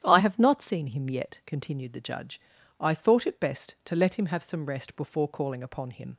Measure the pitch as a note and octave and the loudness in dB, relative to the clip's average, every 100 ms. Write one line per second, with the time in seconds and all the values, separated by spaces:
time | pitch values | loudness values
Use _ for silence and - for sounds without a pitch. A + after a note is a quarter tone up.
0 | - F3+ G3+ F#3+ A3+ C#4+ - F3 C#3 G#2+ | 6 6 6 6 4 4 -2 -4 -4 -4
1 | C3 C3 - - - D3 - C#3 B2+ A#2+ | -4 -4 -6 -10 -8 -8 -6 -8 -8 -10
2 | A#2+ B2+ C3 - _ _ _ _ D#3 D#3 | -8 -8 -10 -18 _ _ _ _ 0 2
3 | - A#3 - - C#3+ C#3 - - - E3+ | 4 4 4 -2 -4 -4 -12 -18 -6 2
4 | F#3 - F#3+ E3+ - E3+ C#3+ C3+ - - | 2 2 -2 -4 -4 -8 -6 -6 -8 -10
5 | C#3+ D#3+ D3 - C#3 B2+ B2+ - B2+ A2+ | -6 -2 -2 -2 -4 -4 -8 -8 -10 -10
6 | A#2+ | -14